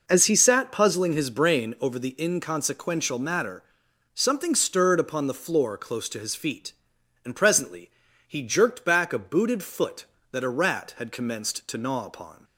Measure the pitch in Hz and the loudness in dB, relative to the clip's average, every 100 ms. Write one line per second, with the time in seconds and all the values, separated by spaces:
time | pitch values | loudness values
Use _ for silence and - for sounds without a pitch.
0 | - 180 - 208 - 247 262 - 208 170 | 4 4 6 6 6 4 0 4 4 4
1 | 180 156 135 113 165 147 113 120 135 123 | 2 0 -2 2 4 4 0 -4 -4 -2
2 | 127 - 165 175 - 156 - - - 165 | -6 -4 -4 -4 -4 -4 -4 -4 -4 -2
3 | - 123 139 175 113 92 _ _ _ _ | -2 -4 -4 -4 -4 -10 _ _ _ _
4 | _ - 247 285 349 285 - 185 185 175 | _ -2 0 0 0 0 2 4 4 4
5 | 147 156 139 123 - 165 120 101 - 113 | 0 -2 -4 -6 0 0 2 -4 -8 -6
6 | - 113 107 - 160 123 - _ _ _ | -6 -8 -8 -6 -6 -6 -14 _ _ _
7 | _ _ 127 120 208 - 131 87 87 _ | _ _ -14 2 4 4 0 -12 -18 _
8 | _ _ _ 151 117 170 233 247 - 170 | _ _ _ -10 -2 4 2 2 0 2
9 | 170 117 98 170 226 233 - - 170 - | 2 -6 0 0 2 -2 -6 -4 -6 -6
10 | - _ _ 127 127 123 180 110 - - | -20 _ _ -6 -4 0 0 0 -8 -12
11 | 117 - 120 113 107 - - 117 123 131 | -10 -6 -6 -4 -6 -8 -10 -6 -4 -6
12 | 98 - 82 78 _ | -8 -14 -16 -18 _